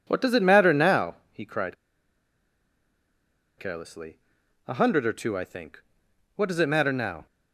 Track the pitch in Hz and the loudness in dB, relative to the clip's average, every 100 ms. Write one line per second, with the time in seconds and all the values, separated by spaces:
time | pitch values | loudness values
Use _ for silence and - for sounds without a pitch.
0 | _ 277 262 240 185 202 185 147 170 151 | _ -2 0 2 6 6 6 4 2 2
1 | 85 - _ - 104 113 92 - _ _ | -2 -10 _ -18 -10 -8 -8 -10 _ _
2 | _ _ _ _ _ _ _ _ _ _ | _ _ _ _ _ _ _ _ _ _
3 | _ _ _ _ _ _ 98 85 82 - | _ _ _ _ _ _ -10 -10 -12 -16
4 | 80 - _ _ _ _ - 127 240 165 | -16 -18 _ _ _ _ -12 0 2 2
5 | 117 - 113 95 90 92 78 - _ _ | -2 -4 -6 -6 -8 -14 -18 -20 _ _
6 | _ _ _ - 202 170 147 156 139 131 | _ _ _ -6 -4 0 0 0 0 -2
7 | 107 80 - _ _ | -6 -8 -18 _ _